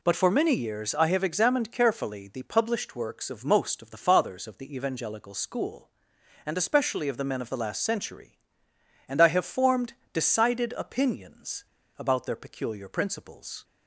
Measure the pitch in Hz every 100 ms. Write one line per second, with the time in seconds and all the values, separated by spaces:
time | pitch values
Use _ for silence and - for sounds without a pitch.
0 | - 170 185 220 330 208 117 104 107 151
1 | 160 185 180 160 233 254 220 - 240 -
2 | 113 104 98 131 - 220 220 233 - -
3 | 113 - - 113 127 196 - - 110 -
4 | - 185 113 92 - - 135 135 135 127
5 | 113 107 101 101 - 240 143 73 - _
6 | _ _ _ - - 165 - 294 269 185
7 | 147 123 139 131 120 123 110 101 - 220
8 | - 78 60 _ _ _ _ _ _ _
9 | - 139 165 175 175 - 262 254 240 -
10 | _ 165 - - 240 240 240 - 175 -
11 | 277 135 92 - - - _ _ _ -
12 | 135 131 131 113 - - 127 104 98 -
13 | 196 - 92 - - - - _